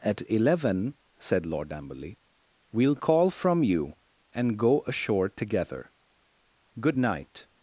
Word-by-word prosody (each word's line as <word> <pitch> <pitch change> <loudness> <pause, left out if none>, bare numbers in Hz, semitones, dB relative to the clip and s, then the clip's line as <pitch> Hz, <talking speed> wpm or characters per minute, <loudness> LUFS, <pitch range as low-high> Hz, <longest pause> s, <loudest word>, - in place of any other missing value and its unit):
"At 105 0 -2
eleven," 115 - +2 0.2
said 90 -3 0
Lord 75 -2 -6
Amberley. 70 -3 -12 0.5
"We'll 130 +6 +3
call 165 +6 +4
from 175 -2 +1
you 75 -4 +1 0.4
and 120 -3 -1
go 120 +6 +4
ashore 105 -7 0
together. 100 - -5 0.9
Good 145 +2 +1
night." 110 - -2
115 Hz, 120 wpm, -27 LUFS, 90-140 Hz, 0.9 s, call